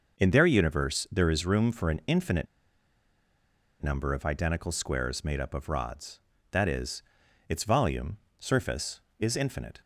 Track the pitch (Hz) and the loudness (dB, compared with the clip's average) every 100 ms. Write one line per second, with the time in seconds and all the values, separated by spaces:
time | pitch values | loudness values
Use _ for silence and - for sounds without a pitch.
0 | _ _ 95 123 175 113 82 73 69 - | _ _ 4 6 6 6 4 2 -2 -4
1 | - 98 85 78 85 104 117 117 82 78 | -4 2 2 2 2 2 2 0 -2 -2
2 | - 170 - 85 - _ _ _ _ _ | 0 0 0 -2 -2 _ _ _ _ _
3 | _ _ _ _ _ _ _ _ 73 69 | _ _ _ _ _ _ _ _ -4 -2
4 | 69 69 78 73 82 82 85 - - 67 | -2 -2 -4 -2 -2 -2 -4 -6 -4 -2
5 | 62 71 78 71 65 71 76 71 60 - | -2 -4 -4 -4 -4 -6 -4 -4 -4 -10
6 | - - _ _ _ 90 98 65 62 - | -16 -20 _ _ _ 0 2 0 -4 -10
7 | _ _ _ _ _ 82 107 127 107 64 | _ _ _ _ _ -6 2 2 4 0
8 | 65 104 _ _ - 131 - 60 - - | -6 -10 _ _ 0 0 0 -6 -6 -12
9 | _ _ 110 131 139 - 120 - | _ _ -4 -2 -4 -6 -12 -14